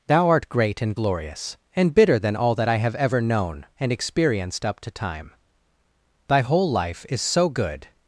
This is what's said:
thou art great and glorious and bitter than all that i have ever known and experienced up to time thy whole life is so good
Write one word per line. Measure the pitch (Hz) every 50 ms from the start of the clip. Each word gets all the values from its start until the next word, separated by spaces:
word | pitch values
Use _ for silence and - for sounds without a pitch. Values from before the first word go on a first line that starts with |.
| _
thou | - 147 165 180
art | 170 165 147 - _
great | - 123 113 107 101 -
and | 120 107 104
glorious | 120 110 104 92 85 78 76 73 - - - - _ _ _ _
and | 185 185 175 147
bitter | 220 220 190 135 110
than | 104 107 104
all | - 120 120 113
that | 110 110 113
i | 117
have | 107 113 117 117
ever | - 139 127 131 123
known | 117 113 117 107 95 87 78 73 71 _ _ _
and | 139 123 123
experienced | - - - _ 170 165 151 113 98 90 92 - - -
up | 107 101 _
to | - 107
time | - - 113 92 80 76 73 73 _ _ _ _ _ _ _ _ _ _ _ _ _ _ _ _ _ _ _
thy | - 139 139
whole | 123 120 156 180 196 170
life | 123 95 85 87 87 - - -
is | 135 -
so | - - - 175 180 170
good | 123 127 104 80 71 69 - - _ _ _